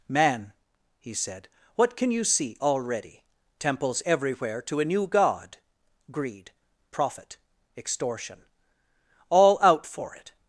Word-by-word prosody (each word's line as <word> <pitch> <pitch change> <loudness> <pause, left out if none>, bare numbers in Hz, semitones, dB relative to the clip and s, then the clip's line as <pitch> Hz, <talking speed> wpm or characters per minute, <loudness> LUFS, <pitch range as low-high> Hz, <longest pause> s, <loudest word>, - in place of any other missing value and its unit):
Man,' 130 -8 +1 0.5
he 115 - -14
said, 95 -2 -5 0.3
'what 240 +2 +2
can 250 0 0
you 230 -1 -1
see 200 - +2
already? 135 -4 -3 0.4
Temples 135 -3 -2
everywhere 135 -8 -2
to 150 +2 -4
a 150 - +1
new 195 +4 0
God 195 +2 +1 0.5
Greed 125 - -8 0.4
Profit - - -5 0.4
Extortion. - - -6 0.8
All 195 +3 +7
out 175 -5 +6
for - - -11
it. - - -20
145 Hz, 120 wpm, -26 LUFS, 120-195 Hz, 0.8 s, All